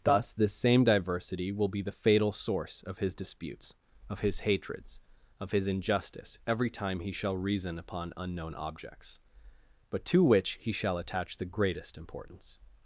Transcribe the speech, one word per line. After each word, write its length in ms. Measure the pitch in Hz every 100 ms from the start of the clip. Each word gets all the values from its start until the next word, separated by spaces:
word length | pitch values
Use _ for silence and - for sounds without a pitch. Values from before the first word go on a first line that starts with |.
Thus 300 | - 143 -
this 200 | - 107
same 300 | - 120 123
diversity 680 | 120 104 90 90 - 87 90
will 160 | 101 101
be 140 | 101
the 100 | 95
fatal 400 | - 113 107 104
source 520 | - - 95 - - -
of 100 | 95
his 160 | 95
disputes 600 | - 92 - 82 - - - _ - -
of 100 | 101
his 200 | 104 -
hatreds 600 | 110 98 - - - - - - _ _
of 120 | 101
his 160 | 104 98
injustice 720 | 95 92 98 - - - -
every 240 | - 113 123
time 300 | - 98 92
he 120 | 95
shall 240 | 92 101
reason 440 | 92 98 101 87 82
upon 340 | - 90 87
unknown 380 | - 90 87 82
objects, 680 | 78 78 80 - - - - _ - - - _ _ _
but 160 | 139
to 180 | - 180
which 360 | 165 101 - -
he 100 | 113
shall 280 | 104 101 87
attach 380 | - 92 87 -
the 80 |
greatest 520 | 90 101 98 85 - -
importance. 600 | 82 - - 90 - - - -